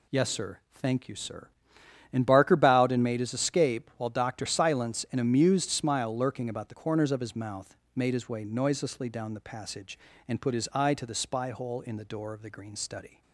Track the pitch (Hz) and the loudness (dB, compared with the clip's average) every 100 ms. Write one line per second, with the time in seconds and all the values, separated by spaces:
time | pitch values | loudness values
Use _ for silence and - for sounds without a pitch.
0 | _ 135 123 - 95 - _ - 131 127 | _ -2 -2 -4 -8 -12 _ -6 -2 -2
1 | - 104 - - - _ _ - - - | -4 -12 -12 -12 -16 _ _ -20 -20 -20
2 | - 131 123 135 143 170 139 127 123 123 | -4 0 8 8 8 6 8 8 6 4
3 | 120 120 123 127 - 180 147 113 - _ | 2 0 -4 -4 0 4 4 2 -8 _
4 | 120 120 123 - - - 165 139 117 110 | -4 -2 -2 -2 -4 2 2 2 -2 -6
5 | - 127 120 131 170 190 - - 156 139 | -4 -2 2 6 6 4 0 -2 0 0
6 | 113 113 135 - 117 107 107 - 160 160 | -2 -2 -2 -2 -8 -8 -10 -8 -2 2
7 | 147 135 120 113 110 98 95 _ _ 131 | 2 0 -4 -6 -8 -10 -14 _ _ -2
8 | 127 123 113 110 104 113 139 139 139 - | 0 -2 -4 -8 -4 -2 0 0 -4 -6
9 | 123 113 110 104 - 113 98 - 98 - | -8 -8 -8 -10 -12 -12 -12 -12 -14 -18
10 | - - - 113 139 120 107 135 143 143 | -20 -20 -6 -2 0 -2 -2 0 0 0
11 | 117 107 - 131 127 117 127 123 123 110 | -6 -8 -4 -4 -4 -8 -8 -8 -8 -10
12 | 107 107 107 107 110 98 104 104 - 101 | -8 -10 -8 -10 -14 -16 -14 -10 -8 -10
13 | - _ _ | -14 _ _